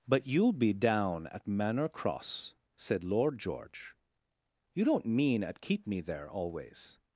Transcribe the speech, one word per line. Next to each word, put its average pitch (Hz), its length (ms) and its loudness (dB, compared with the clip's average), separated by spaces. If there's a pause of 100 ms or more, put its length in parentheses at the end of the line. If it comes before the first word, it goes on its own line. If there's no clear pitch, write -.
"But 135 180 4
you'll 185 280 4
be 117 200 4
down 98 540 2
at - 200 -10
Manor 107 420 0
Cross," - 640 -4 (200)
said 92 280 -2
Lord 113 340 2
George. - 580 -8 (800)
"You 202 120 0
don't - 200 2
mean 117 380 2
at - 180 -8
keep 208 240 -2
me 98 160 -2
there 76 280 -6
always." 82 720 -8 (160)